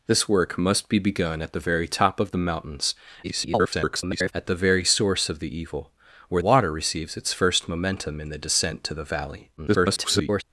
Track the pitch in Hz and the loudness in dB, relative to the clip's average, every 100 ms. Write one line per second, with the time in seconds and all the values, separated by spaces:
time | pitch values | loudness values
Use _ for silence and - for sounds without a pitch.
0 | - 113 - 98 82 - 92 101 - 107 | 2 0 4 2 2 0 2 2 2 2
1 | 98 - 85 80 80 92 - 82 85 - | 2 0 -2 -2 -6 -4 -2 0 -2 2
2 | 98 - 101 92 87 82 - 71 - - | 2 2 -2 0 -2 -4 -8 -4 -4 -4
3 | - - - - - - 92 87 82 - | -16 -12 -8 -6 -2 0 2 0 -2 -2
4 | 87 85 - 85 - 90 95 92 87 - | -4 -2 -2 -2 -4 2 4 4 4 2
5 | 104 92 - 78 80 85 82 71 67 _ | 2 2 -2 -4 -6 -6 -6 -8 -10 _
6 | _ - - 90 90 131 92 78 - 85 | _ -20 -2 0 6 6 4 -2 -4 -4
7 | 80 - - - 92 - - 85 92 95 | -6 -6 -6 2 2 2 -2 -2 -2 -2
8 | - 76 76 76 78 - 87 - - 76 | -6 -6 -8 -8 -2 0 0 -4 -8 -8
9 | 76 76 71 - - - 78 98 90 - | -4 -4 -4 -10 -16 -10 0 4 4 2
10 | - 101 - 101 - | 0 0 2 -2 -2